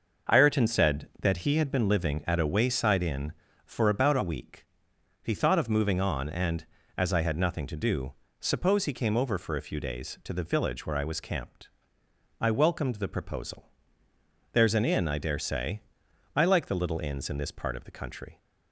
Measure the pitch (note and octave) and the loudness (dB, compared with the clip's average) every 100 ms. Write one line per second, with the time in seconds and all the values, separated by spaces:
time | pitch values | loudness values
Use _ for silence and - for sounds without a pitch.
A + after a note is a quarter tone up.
0 | _ _ - A#2 C#3+ C#3 A#2 - D#2+ D2 | _ _ 4 6 6 4 2 4 4 2
1 | - - G2+ F2+ B2+ D3+ D3 C3+ G#2 G2+ | -6 -2 0 0 0 0 0 0 2 2
2 | D#2+ C#2+ - E2+ D#2 F#2+ B2 - A2 F#2+ | 2 -2 0 0 2 2 0 0 0 2
3 | F2 C2+ D2+ - _ _ _ - G#2+ G2+ | 0 -2 -6 -8 _ _ _ 0 2 4
4 | C#3 C#3 F#2 C#2+ - - _ _ _ _ | 2 2 0 -4 -8 -20 _ _ _ _
5 | _ _ - G#2 D3+ F3 A2+ A2 G#2 F#2 | _ _ -6 0 2 2 2 2 2 2
6 | F#2+ C#2 C#2+ E2 F2+ E2 - _ _ - | 2 0 -4 -2 -2 -2 -6 _ _ -4
7 | F2+ F2 E2 D#2 F2+ E2 C#2 D#2 A2 D#2 | 0 2 0 0 -2 -2 -6 -4 -2 -2
8 | C2 - _ _ - C#3 F3 G3+ D#3 B2 | -4 -10 _ _ -4 0 2 2 -2 -2
9 | A2+ A2 C3 F#2+ - D2 - D2+ C2+ A#1+ | 0 0 0 -2 -2 -6 -4 -6 -4 -6
10 | - - - F2+ E2 D#3 F2+ B1 - D2 | -10 -12 -6 -6 -2 0 0 -4 -4 -2
11 | D2 D#2 - D2+ A#1 _ - _ _ _ | -2 -6 -6 -6 -8 _ -20 _ _ _
12 | _ _ _ _ A2+ A2 D#3+ - C#3 G#2+ | _ _ _ _ 0 4 2 2 -4 -2
13 | G2 G2 - C2+ - - _ _ _ _ | -4 -4 -6 -8 -8 -12 _ _ _ _
14 | _ _ _ _ _ A#2+ A2+ G#2+ B2+ E3+ | _ _ _ _ _ 4 4 4 2 0
15 | E2 D2 D#2+ D2 - C2 C2 G#2 _ _ | 0 0 -2 -4 -2 -4 -4 -6 _ _
16 | _ _ _ - F3 F#3 - F#2 E2+ D#2+ | _ _ _ 0 2 2 2 -2 0 -2
17 | D2+ C#2 - D2 C#2+ - C2+ A#1+ - - | -2 -4 -4 -4 -4 -4 -6 -6 -10 -10
18 | B1+ - - - _ _ _ | -10 -10 -14 -16 _ _ _